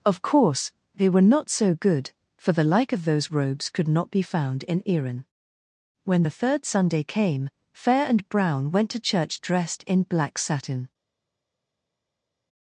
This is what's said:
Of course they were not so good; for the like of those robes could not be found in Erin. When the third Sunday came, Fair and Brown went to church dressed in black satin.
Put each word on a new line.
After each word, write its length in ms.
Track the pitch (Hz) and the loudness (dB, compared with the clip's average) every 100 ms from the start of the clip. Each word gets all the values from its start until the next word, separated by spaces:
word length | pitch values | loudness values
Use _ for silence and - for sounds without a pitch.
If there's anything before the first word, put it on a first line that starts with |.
Of 180 | 214 180 | 0 -2
course 500 | - 294 208 135 - _ _ | 2 4 4 0 -8 _ _
they 140 | - 190 | 0 2
were 120 | 185 | 6
not 280 | 190 294 - | 6 4 0
so 260 | - 208 | -2 0
good; 360 | 165 202 151 127 _ _ _ | 2 0 0 -4 _ _ _
for 140 | - | -2
the 120 | 170 | 0
like 280 | 151 190 262 | 2 2 0
of 140 | 214 | -2
those 240 | 165 151 - | 0 -2 0
robes 400 | 151 135 135 - | -2 -2 -4 -6
could 180 | - 151 | -4 0
not 220 | 156 175 | 0 0
be 140 | 196 | -4
found 420 | 180 175 135 135 | -2 -2 -2 -4
in 180 | - 175 208 | -4 -4 -2
Erin. 400 | 165 131 123 - _ _ _ _ _ _ _ | -2 -2 -8 -12 _ _ _ _ _ _ _
When 200 | - 175 | -2 0
the 80 | 156 | 0
third 360 | - 240 285 - | -2 -2 -2 -2
Sunday 360 | 202 180 160 | 0 0 0
came, 480 | 147 214 202 135 135 _ _ | -4 -2 -2 -2 -6 _ _
Fair 320 | - 247 262 | -4 0 0
and 240 | 285 226 - | 2 0 0
Brown 440 | 208 185 135 139 | -2 0 -2 0
went 180 | 190 214 | 0 -2
to 100 | 233 | -4
church 400 | - 190 151 - | -2 -2 -2 -6
dressed 440 | - 180 170 - | -2 -2 -2 -8
in 180 | - 190 | -2 0
black 360 | 180 165 143 - | 2 0 -2 -4
satin. 500 | - 143 - 131 127 _ _ _ _ _ _ _ _ _ _ _ _ _ _ _ _ _ | -4 -4 -4 -8 -8 _ _ _ _ _ _ _ _ _ _ _ _ _ _ _ _ _